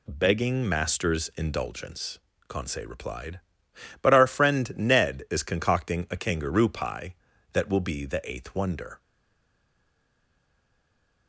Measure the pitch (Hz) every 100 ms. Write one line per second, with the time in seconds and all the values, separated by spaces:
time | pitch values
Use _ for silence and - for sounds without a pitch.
0 | - 71 90 110 123 127 117 78 78 -
1 | 85 82 - - 80 73 64 58 - -
2 | - - _ _ _ 69 64 - 55 58
3 | - 57 73 87 _ _ _ - - -
4 | 127 135 127 - 143 143 120 - 113 127
5 | 78 67 - 82 - 85 - 87 - 85
6 | 87 - - 82 71 90 113 - 60 53
7 | 90 - _ _ _ 98 - 98 85 73
8 | 69 76 - 62 - 95 95 73 - -
9 | _ _ _ _ _ _ _ _ _ _
10 | _ _ _ _ _ _ _ _ _ _
11 | _ _